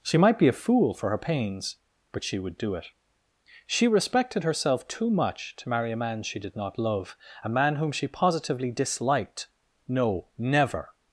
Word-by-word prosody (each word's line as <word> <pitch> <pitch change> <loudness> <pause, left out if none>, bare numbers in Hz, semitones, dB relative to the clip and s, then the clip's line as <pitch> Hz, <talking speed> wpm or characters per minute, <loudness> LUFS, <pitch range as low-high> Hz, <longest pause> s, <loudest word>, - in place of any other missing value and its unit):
She 160 - +3
might 220 +6 +7
be - - +8
a - - +6
fool 240 +2 +3
for - - -3
her 105 - 0
pains, 105 - -3 0.3
but - - -7
she 100 - -3
would 95 -2 -8
do 105 -4 -3
it. 85 - -10 0.8
She 235 - +4
respected 225 0 +2
herself 155 -5 +1
too 230 +1 -2
much 185 -9 -1
to - - -11
marry 115 -1 0
a 115 - -4
man 115 -2 -4
she 110 - -5
did 100 -1 -11
not 100 -1 -6
love; 105 -5 -2 0.3
a 110 - -5
man 140 +5 +3
whom 155 +1 -1
she 140 +1 -2
positively 150 -7 0
disliked. 135 +2 -1 0.4
"No, 120 -9 0
never!" 135 +2 +1
130 Hz, 185 wpm, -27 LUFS, 110-160 Hz, 0.8 s, be